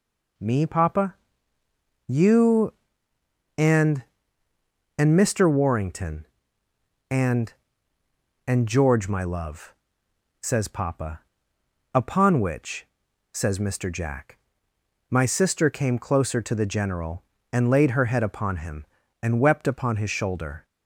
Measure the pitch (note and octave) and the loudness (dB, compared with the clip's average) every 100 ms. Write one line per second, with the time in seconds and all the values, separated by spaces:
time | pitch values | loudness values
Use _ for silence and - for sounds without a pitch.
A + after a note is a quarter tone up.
0 | _ _ _ _ G2+ C3 D#3 E3 E3 G3 | _ _ _ _ -2 0 0 0 2 2
1 | G3 - _ _ _ _ _ _ _ _ | -2 -6 _ _ _ _ _ _ _ _
2 | - C3 G3 A#3 A#3 A3+ G#3+ _ _ _ | -6 2 4 6 4 2 0 _ _ _
3 | _ _ _ _ _ - D#3 D#3+ D#3 C#3+ | _ _ _ _ _ 0 4 4 2 0
4 | - _ _ _ _ _ _ _ _ - | -6 _ _ _ _ _ _ _ _ 0
5 | D3+ E3 G#3 - F3+ C#3 C#3 A#2 F#2+ - | 4 4 2 2 2 4 2 0 -2 -6
6 | E2+ D#2 D#2 _ _ _ _ _ _ _ | -8 -8 -14 _ _ _ _ _ _ _
7 | _ C3 B2+ B2 A2+ _ _ _ _ _ | _ -2 0 0 -2 _ _ _ _ _
8 | _ _ _ _ - B2+ A2+ B2 C3+ A#2+ | _ _ _ _ -2 0 2 2 4 2
9 | G2 F#2+ F2+ F2 D#2+ D2+ - _ _ _ | 0 -4 -4 -6 -8 -12 -20 _ _ _
10 | _ _ _ _ - A#2+ G2 - F2 - | _ _ _ _ -4 -2 -2 -4 -6 -4
11 | D#2 D#2+ _ _ _ _ _ _ _ C3 | -10 -10 _ _ _ _ _ _ _ -4
12 | - F#3 G3 D#3 F#2 C2+ - - _ _ | -2 2 2 2 0 -4 -10 -14 _ _
13 | _ _ _ - A2 F#2+ G2+ - F#2+ F2 | _ _ _ -4 -4 -2 -4 -4 -8 -6
14 | D#2+ C2+ - _ _ _ _ _ _ _ | -8 -10 -16 _ _ _ _ _ _ _
15 | _ B2+ B2+ - F#3+ - D#3 - C3+ B2 | _ 0 0 0 -2 2 -2 0 -2 -4
16 | - C#3 C3 B2 - G#2+ G2+ G#2+ G2+ F2 | 0 0 0 -4 -4 -2 -2 -2 -4 -4
17 | E2 F2 _ _ _ B2 A#2+ C3+ D3+ B2 | -8 -10 _ _ _ 0 2 4 2 2
18 | A#2+ B2+ G#2+ - G#2 F2+ D#2+ D2+ D#2 _ | 0 0 -2 -4 -4 -4 -8 -12 -16 _
19 | _ _ A#2 A#2 C#3+ D3+ C#3+ B2 B2 G#2+ | _ _ -2 2 2 2 -2 -4 -4 -2
20 | G#2+ - G2+ F2 D#2 D#2+ _ _ | -4 -4 -4 -6 -8 -12 _ _